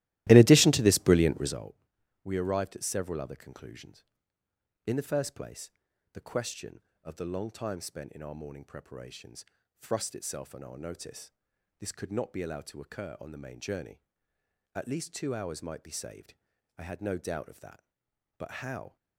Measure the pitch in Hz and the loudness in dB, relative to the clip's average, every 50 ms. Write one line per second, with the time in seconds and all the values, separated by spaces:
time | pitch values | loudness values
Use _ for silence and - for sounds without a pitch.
0 | _ _ _ _ _ - 113 120 117 - 151 147 - 156 143 - 113 101 - - | _ _ _ _ _ 12 12 12 12 12 10 10 10 6 4 6 6 6 6 6
1 | - - 90 85 82 78 - - 69 67 69 58 53 50 - _ _ _ _ _ | 6 6 8 8 8 4 4 0 -4 -4 -4 -8 -10 -14 -18 _ _ _ _ _
2 | _ _ _ _ _ 98 95 92 90 95 95 98 95 - - - - - - 101 | _ _ _ _ _ -6 -4 -4 -2 0 -2 -2 -2 -4 -8 -8 -8 -4 -4 -4
3 | 90 90 85 76 67 62 69 - - - 65 - - 58 57 60 - - 50 - | -4 -4 -6 -6 -6 -8 -12 -16 -16 -20 -18 -16 -16 -16 -16 -16 -18 -20 -20 -20
4 | _ _ _ _ _ _ _ _ _ _ _ _ _ _ _ _ _ - 120 139 | _ _ _ _ _ _ _ _ _ _ _ _ _ _ _ _ _ -4 -4 -4
5 | 139 - 147 147 139 - _ - 64 57 58 - - - _ _ _ _ _ _ | -2 -2 -2 -2 -2 -4 _ -12 -14 -14 -14 -16 -18 -18 _ _ _ _ _ _
6 | _ _ _ - - - - 123 117 - - - - - - - _ _ _ _ | _ _ _ -16 -16 -4 -4 -4 -4 -4 -10 -10 -14 -14 -16 -18 _ _ _ _
7 | _ 82 80 - 90 85 90 92 104 113 - - 120 107 98 85 - - _ 78 | _ -16 -10 -8 -8 -6 -6 -6 -6 -8 -10 -8 -6 -6 -6 -6 -10 -12 _ -12
8 | 73 - - 78 76 76 76 76 76 73 69 71 71 - - 73 - - 69 64 | -14 -14 -14 -14 -12 -12 -10 -10 -12 -12 -14 -16 -16 -16 -16 -18 -16 -14 -16 -14
9 | 62 62 - - - - 60 - - _ _ _ _ _ _ _ - - 113 113 | -14 -14 -16 -18 -18 -18 -20 -20 -20 _ _ _ _ _ _ _ -4 -4 -4 -2
10 | - - - - - - - 71 67 - - 65 67 62 64 67 78 85 85 - | -2 -6 -10 -10 -10 -10 -10 -10 -12 -12 -14 -16 -14 -14 -12 -10 -10 -10 -10 -10
11 | - - - - - - _ _ _ _ _ _ _ _ _ _ 101 95 - - | -14 -16 -16 -16 -20 -20 _ _ _ _ _ _ _ _ _ _ -12 -12 -10 -10
12 | 101 92 101 117 123 - - 95 87 82 78 73 71 - - 71 69 _ - - | -10 -4 -4 -4 -4 -4 -6 -6 -6 -6 -6 -10 -10 -14 -14 -16 -16 _ -12 -10
13 | 101 85 62 - - 78 76 73 69 64 64 62 - - 101 90 71 55 50 _ | -10 -10 -12 -14 -14 -14 -12 -14 -14 -14 -14 -12 -8 -6 -6 -6 -6 -12 -16 _
14 | _ _ _ _ _ _ _ _ _ _ _ _ _ _ _ 98 - 120 135 165 | _ _ _ _ _ _ _ _ _ _ _ _ _ _ _ -10 -6 -6 -6 -6
15 | - - - - 160 143 123 110 101 87 78 78 85 82 78 - _ 80 - - | -6 -10 -10 -8 -6 -6 -4 -4 -6 -8 -8 -8 -8 -10 -10 -10 _ -12 -12 -10
16 | - 58 52 50 - - - _ _ _ _ _ _ _ _ - 80 90 92 90 | -10 -10 -14 -18 -20 -20 -20 _ _ _ _ _ _ _ _ -14 -10 -10 -10 -6
17 | 104 104 95 90 - 95 85 76 57 - - - - - - _ _ _ _ _ | -4 -4 -4 -2 -4 -6 -6 -6 -8 -10 -16 -20 -20 -20 -20 _ _ _ _ _
18 | _ _ _ _ _ _ _ _ - - - - - 131 131 95 50 50 _ _ | _ _ _ _ _ _ _ _ -14 -12 -10 -10 -8 -8 -8 -8 -10 -14 _ _
19 | _ _ _ | _ _ _